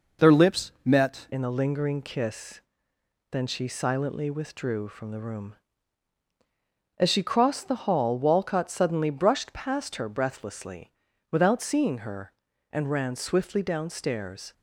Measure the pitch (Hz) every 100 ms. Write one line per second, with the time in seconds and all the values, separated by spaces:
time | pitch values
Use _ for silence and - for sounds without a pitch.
0 | _ _ 160 151 180 - - _ 127 139
1 | 135 - - 131 127 123 135 143 147 143
2 | 135 143 113 - - - _ _ _ _
3 | _ _ _ 135 127 - 127 - 123 131
4 | 143 - 147 147 151 - 131 107 104 -
5 | 110 110 113 110 101 104 _ _ _ _
6 | _ _ _ _ _ _ _ _ _ _
7 | 180 - 175 240 247 - - 254 - 170
8 | 117 123 147 175 - 185 175 - 175 165
9 | 156 139 190 277 - - - 277 - -
10 | 110 107 131 - 104 - 92 87 - _
11 | _ _ _ 160 180 240 - 294 262 123
12 | 107 98 98 _ _ _ _ 151 143 147
13 | 127 127 - 180 - 202 185 160 160 -
14 | 143 113 95 90 - _